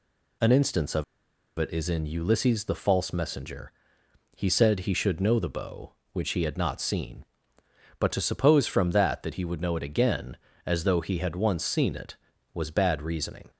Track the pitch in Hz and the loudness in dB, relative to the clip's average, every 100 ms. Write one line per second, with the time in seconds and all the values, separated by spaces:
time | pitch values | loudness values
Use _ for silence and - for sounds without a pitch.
0 | _ _ _ _ 113 131 139 90 73 78 | _ _ _ _ 4 6 4 0 0 -2
1 | 76 _ _ _ _ - 80 85 78 82 | -4 _ _ _ _ -4 -2 -2 0 -2
2 | 76 82 82 110 127 110 - - - 92 | -2 -2 0 2 2 0 -2 -2 2 2
3 | - 87 82 - 67 67 58 _ _ _ | 0 -4 -4 -6 -10 -10 -12 _ _ _
4 | _ _ _ - 98 - 113 95 92 92 | _ _ _ -4 -2 4 4 4 -2 0
5 | 104 85 98 117 87 64 50 50 - _ | 0 2 2 2 0 -6 -8 -12 -16 _
6 | _ 90 80 90 78 85 85 - - 92 | _ -4 -2 -2 -2 0 -2 -2 -4 -4
7 | 62 - - _ _ _ _ _ - - | -4 -12 -18 _ _ _ _ _ -20 -2
8 | 98 - - - 143 151 - - 87 98 | 0 0 -4 4 6 6 4 0 2 2
9 | 92 62 85 78 87 85 87 85 73 73 | 2 -2 -6 -6 -4 -2 -2 -2 -2 0
10 | 123 82 64 - _ _ - 85 90 90 | 0 0 -6 -14 _ _ -2 0 2 2
11 | 82 87 87 85 107 87 - - 117 67 | 0 -2 -2 0 0 0 -2 0 0 -2
12 | - - _ _ _ 87 78 101 95 78 | -12 -18 _ _ _ -6 -2 2 2 0
13 | 78 82 - - - | -2 -4 -6 -10 -20